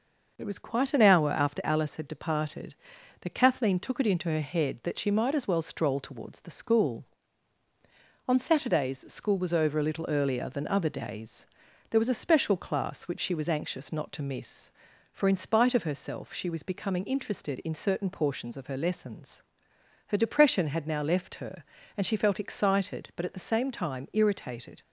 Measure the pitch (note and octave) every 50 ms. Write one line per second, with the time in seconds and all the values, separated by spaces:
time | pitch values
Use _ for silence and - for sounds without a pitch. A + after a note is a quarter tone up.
0 | _ _ _ _ _ _ _ - A#3+ G3+ G3+ - - - - A#3+ C4+ C4+ - C4+
1 | A3+ G3+ F#3+ E3 D3+ D3 - - C#3+ C#3+ - - - - D#3 D#3 D#3 D3 - -
2 | D3+ - C#3 - - E3+ D#3 D3+ D#3 D3+ - - - - C#3+ _ _ - - -
3 | - - - _ - F3+ _ - B3+ C4 - - A#3+ G#3 F#3 F3+ - - B3+ -
4 | A#3+ A3+ F#3 F3 - E3+ D#3 D#3 D3 - - F3 D3+ C3+ B2 - - F3 - -
5 | - G#3 G3+ G#3+ A3+ C4 D4+ D4 - - F3 E3 D#3 - - - E3+ C#3+ C3+ C#3
6 | - - C3 - - - C3+ - - E3+ - - - - A3+ A#3 F#3 C3+ A#2 A#2+
7 | C3 _ _ _ _ _ _ _ _ _ _ _ _ _ _ _ _ _ _ _
8 | - _ _ _ _ - B3+ B3+ - - E4 D4 - A3+ F#3 D3+ C3+ C3 C3+ -
9 | - - - - - G#3 G3+ F#3 F#3 E3+ E3+ D#3+ D#3 D3+ C#3 D#3 D3 D#3 D3+ D#3+
10 | D#3+ - D#3 D3 C#3+ C#3 C3 A#2+ A#2+ B2+ - C#3 D3+ - F#3+ G3+ E3 D3+ - -
11 | A2+ A#2 G#2 G#2+ A2+ - - - - _ _ _ - - _ _ _ - - A3
12 | A3+ A#3+ A#3+ - - - E4+ C#4+ - - G3 - - - D#3 C3+ B2 - C3+ -
13 | - - F3 - - - F3+ D#3 D3+ D#3+ D#3+ D3+ E3 - - E3+ D#3 - D#3 D3+
14 | - - - - C#3+ C#3 C3+ A#2+ A#2+ - - - - - _ _ - - - _
15 | _ _ _ - - G3 G3 F#3 - - - A3 A#3+ B3+ - A3+ - D#3+ C#3+ -
16 | - - B2+ A2+ - - - - - F3 E3 D#3 - - F3+ - - G3+ F#3 F3+
17 | G3+ - C4 C4+ - - G3+ - - - C3+ - - E3 D#3 - - G3+ F#3+ -
18 | G3+ F#3 - - D#3+ C#3+ C3 - - A#3+ A#3 C#3 B2+ - C#3 C3+ D#3 F3 F3+ -
19 | - C3+ G#2+ - - - - - _ _ _ _ _ _ _ _ _ _ _ _
20 | _ _ - F#3 A3+ A3 - - D4+ C#4 - - D#3+ D3 C3+ E3 C#3+ D3+ D#3 D3+
21 | D3 D3 F3 F#3 - - - - C3+ A2+ - D#3+ - _ - - - - _ -
22 | F#3+ - A3 G#3 - G#3 G3 - G3+ - - - G#3+ G3 F#3+ G3 F#3+ - - -
23 | - - _ - E3 F3+ - F#3 - - A3+ A3+ B3+ C#4 A3+ - F#3 D3+ C3 B2+
24 | C3+ - - G#3+ G#3+ G#3 G3 - - C3+ B2 A2+ - - - - _ _